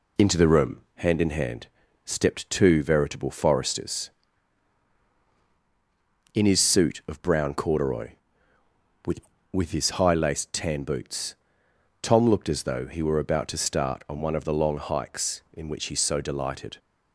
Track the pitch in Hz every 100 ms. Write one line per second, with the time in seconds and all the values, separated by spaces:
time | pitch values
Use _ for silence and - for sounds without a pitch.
0 | _ - 101 85 82 80 64 - _ -
1 | 87 82 82 78 62 58 - _ _ _
2 | - - - - - - 95 80 69 76
3 | 71 - 69 - 82 67 65 - - -
4 | - _ _ _ _ _ _ _ _ _
5 | _ _ _ _ _ _ _ _ _ _
6 | _ _ _ 110 104 92 - 101 80 -
7 | - 78 90 80 73 73 85 78 67 58
8 | 57 _ _ _ _ _ _ _ _ _
9 | - 82 _ _ _ 95 85 80 - -
10 | 92 82 78 71 - - 85 73 71 65
11 | - - - - _ _ _ _ _ _
12 | - 113 117 101 - 71 - 62 67 76
13 | 78 78 71 78 - 78 - 80 67 -
14 | - 76 80 78 78 76 78 73 - 73
15 | 58 - - - _ - 78 76 - 71
16 | - 76 69 69 67 67 55 - _ _
17 | _